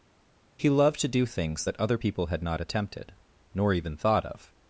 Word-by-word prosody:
He 150 Hz, -, +4 dB
loved 145 Hz, +1 st, +5 dB
to 145 Hz, -, +2 dB
do 125 Hz, -2 st, +2 dB
things 80 Hz, -9 st, -3 dB
that -, -, -4 dB
other 110 Hz, +2 st, +1 dB
people 100 Hz, -6 st, -2 dB
had 90 Hz, -1 st, -3 dB
not 85 Hz, -1 st, -3 dB
attempted, 100 Hz, +4 st, -5 dB, 0.4 s
nor 100 Hz, +1 st, +2 dB
even 85 Hz, -3 st, -4 dB
thought 110 Hz, +5 st, +3 dB
of. -, -, -13 dB
100 Hz, 190 wpm, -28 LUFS, 85-120 Hz, 0.4 s, loved